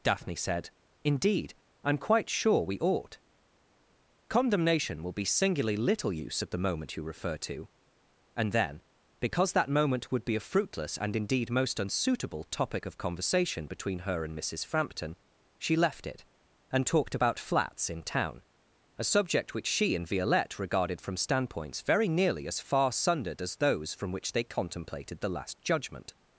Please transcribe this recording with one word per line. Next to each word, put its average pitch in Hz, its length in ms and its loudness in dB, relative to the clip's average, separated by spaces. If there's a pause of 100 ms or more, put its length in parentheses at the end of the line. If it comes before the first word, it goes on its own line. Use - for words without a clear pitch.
Daphne 98 320 0
said, 87 360 -2 (320)
'Indeed, 147 500 2 (300)
I'm 143 140 2
quite - 320 2
sure 196 320 4
we 90 180 -2
ought. - 400 0 (1080)
Condemnation 165 760 2
will 90 100 -4
be 101 120 -2
singularly 131 520 2
little 120 360 0
use 78 280 -4
at 95 100 -4
the 92 140 0
moment 78 300 -2
you 82 60 -6
refer 78 360 -4
to,' 76 300 -8 (680)
and 110 160 2
then, 82 300 0 (380)
because 175 320 2
that 151 180 2
moment 139 420 2
would 123 120 0
be 113 120 0
a 107 40 0
fruitless, - 560 -2
and 104 200 -2
indeed 110 340 0
most 127 280 0
unsuitable, 123 680 -2
topic - 420 -4
of - 120 -8
conversation 90 680 -2
between 90 340 -4
her 87 240 -2
and 78 100 -6
Missus 78 300 -6
Frampton, 87 540 -4 (400)
she - 180 2
left 160 300 0
it, - 180 -10 (460)
and 131 160 2
talked - 280 2
about 120 240 2
flats - 520 -2
in 85 120 -6
town, 80 420 -2 (540)
a 113 60 -2
subject - 500 2
which 110 120 -4
she 113 280 2
and 85 140 -2
Violette 101 500 2
regarded 90 440 0
from 92 160 -4
standpoints 123 640 -2
very 196 260 4
nearly 160 400 2
as - 120 -4
far 135 320 2
sundered 117 500 0
as 90 140 -4
those 107 360 0
from 95 200 -4
which - 200 -4
they 117 120 0
contemplated 85 760 -6
the 101 100 -2
last 78 300 -6
judgment. - 540 -4 (240)